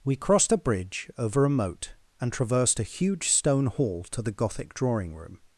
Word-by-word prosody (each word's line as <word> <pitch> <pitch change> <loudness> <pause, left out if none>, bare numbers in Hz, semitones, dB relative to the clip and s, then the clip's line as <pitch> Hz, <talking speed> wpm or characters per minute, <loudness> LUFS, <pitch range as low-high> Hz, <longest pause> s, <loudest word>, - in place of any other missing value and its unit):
We 135 0 0
crossed 195 - +4
a 225 - +6
bridge 100 - -4
over 125 +4 +2
a - - +2
moat 105 -11 -3 0.3
and 125 -1 -2
traversed 125 -2 +2
a 115 - -2
huge 185 - -1
stone 140 -2 +4
hall 105 -8 -3
to 120 - -5
the 115 - -4
Gothic 110 0 -5
drawing 110 -11 -3
room. 80 - -18
125 Hz, 195 wpm, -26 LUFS, 105-140 Hz, 0.3 s, a